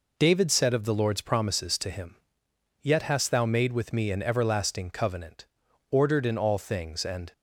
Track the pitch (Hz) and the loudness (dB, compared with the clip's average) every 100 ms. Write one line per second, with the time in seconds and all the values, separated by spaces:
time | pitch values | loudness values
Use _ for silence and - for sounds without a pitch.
0 | _ _ 160 185 175 - 127 120 107 104 | _ _ 4 4 2 2 2 2 0 0
1 | 107 104 - 120 107 - 87 - 98 95 | 0 0 -2 0 0 -2 -4 -4 -4 -8
2 | 87 - _ _ _ _ _ _ 135 156 | -12 -16 _ _ _ _ _ _ 0 0
3 | - 139 - 127 117 117 123 120 110 117 | 0 -2 0 2 2 2 2 0 -2 -2
4 | 107 95 110 120 113 107 95 - 90 - | -2 -2 0 0 2 0 -2 -6 -10 -4
5 | 110 90 82 - - _ _ _ _ 135 | -4 -4 -12 -18 -20 _ _ _ _ 2
6 | 143 147 123 113 107 104 - 98 82 80 | 4 2 0 0 0 0 -2 -6 -6 -8
7 | 92 92 87 _ | -6 -6 -10 _